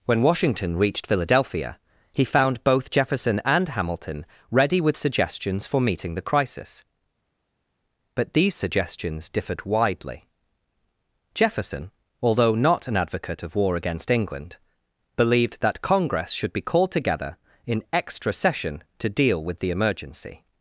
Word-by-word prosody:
When 120 -1 +3
Washington 135 - +2
reached 100 +1 +1
Philadelphia, 90 -6 +1 0.3
he 135 - +2
found 130 -1 +2
both 130 -1 +3
Jefferson 130 -6 +2
and 175 +7 +3
Hamilton 85 - -5 0.2
ready 140 +9 +4
with 155 -2 +2
suggestions 105 -9 0
for 135 - +1
meeting 90 -7 -1
the - - -4
crisis, 145 -3 -2 1.3
but - - -2
these 185 +5 +4
suggestions 80 -3 -2
differed - - -5
widely. 110 -1 -1 1.1
Jefferson, 75 +7 0 0.3
although 115 -1 +4
not 155 +9 +2
an 110 -5 -1
advocate 90 -1 -4
of 85 +1 -10
war 95 -4 +1
against 85 +5 -4
England, 95 - -2 0.6
believed 120 0 +2
that - - 0
Congress 185 -6 +1
should - - -2
be - - -3
called 180 +2 +2
together 165 -5 -2 0.3
in 115 -2 -2
extra - - 0
session 80 +1 0 0.2
to 110 - -1
deal 105 - +2
with 90 +1 -7
the 95 - -1
emergency. 105 +3 -3
115 Hz, 135 wpm, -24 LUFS, 90-135 Hz, 1.3 s, ready